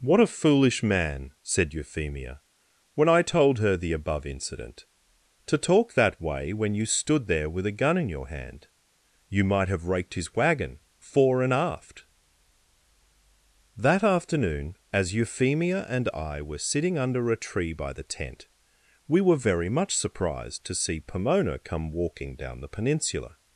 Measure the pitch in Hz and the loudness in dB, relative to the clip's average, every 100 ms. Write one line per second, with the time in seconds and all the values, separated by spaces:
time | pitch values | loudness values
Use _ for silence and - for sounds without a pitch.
0 | 123 196 220 - 156 139 135 - 110 95 | 4 4 4 4 4 6 6 4 2 2
1 | 78 69 67 _ - - 80 76 71 - | 2 -4 -10 _ -4 0 0 -2 -8 -6
2 | 73 69 62 65 _ _ _ _ _ - | -6 -6 -10 -14 _ _ _ _ _ 2
3 | 160 170 170 170 143 123 107 92 85 78 | 4 4 4 4 4 4 2 2 0 -2
4 | 78 76 71 67 - - 58 - _ _ | -2 -4 -6 -10 -10 -10 -12 -14 _ _
5 | _ _ _ _ - - - 190 233 - | _ _ _ _ -2 -2 4 4 4 2
6 | 104 - 80 69 71 107 107 104 110 - | 2 2 -6 -4 -4 -2 -2 0 0 -2
7 | - 151 107 80 76 87 101 104 139 180 | 0 -2 0 -2 0 -2 -4 -2 0 0
8 | 135 73 65 76 64 73 _ _ _ _ | -2 -6 -8 -10 -12 -16 _ _ _ _
9 | _ _ _ 101 98 98 95 95 85 92 | _ _ _ 0 4 2 2 -2 0 -2
10 | 90 - 85 - 151 147 76 69 _ _ | -2 -8 -4 0 2 0 -4 -10 _ _
11 | - 143 131 127 127 127 170 85 - - | -2 4 4 4 2 0 -2 -6 -14 -20
12 | _ _ _ _ _ _ _ _ _ _ | _ _ _ _ _ _ _ _ _ _
13 | _ _ _ _ _ _ _ - 120 190 | _ _ _ _ _ _ _ -2 2 4
14 | 214 180 - 156 95 73 73 90 _ 101 | 4 2 0 0 0 -2 -6 -12 _ -2
15 | 90 107 113 - 131 151 175 190 - 127 | 0 -2 -2 0 0 2 0 -2 -4 -2
16 | 120 - 78 73 76 76 - 147 180 165 | -2 -4 -6 -6 -8 -6 -4 -2 0 0
17 | 127 127 120 113 - 101 82 80 69 69 | -2 0 0 -2 -2 -4 -4 -4 -6 -8
18 | - - 65 64 - _ _ _ _ _ | -10 -8 -8 -10 -20 _ _ _ _ _
19 | - 170 185 156 113 87 87 131 196 - | 0 2 4 4 2 2 0 -2 -2 -2
20 | 107 - 90 65 58 - - 92 - 82 | -4 -2 -2 -2 -10 -12 -8 -4 -4 -4
21 | - 92 110 190 123 65 - 82 80 80 | -6 -4 0 0 0 -4 -6 -6 -4 -4
22 | 87 - 69 64 65 62 71 - 117 151 | -4 -4 -12 -10 -10 -10 -10 -4 -2 -2
23 | - 80 57 - _ | -2 -6 -8 -18 _